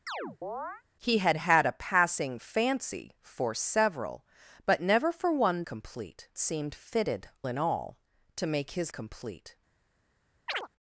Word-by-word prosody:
He 235 -2 +3
had 165 -5 +4
had 165 -1 +7
a - - +2
passing 175 - +2
fancy 245 - -2
for - - -4
several, 160 - +1 0.4
but - - +4
never 225 - +4
for 335 0 0
one 190 - +2
complete 115 -9 -12
seemed 150 -2 -2
fitted, 225 -3 -3 0.2
in - - -3
all, - - -2 0.4
to 180 - -2
make 145 -3 -2
his 175 -3 -4
complete. 110 -4 -12
175 Hz, 115 wpm, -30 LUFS, 150-220 Hz, 0.4 s, had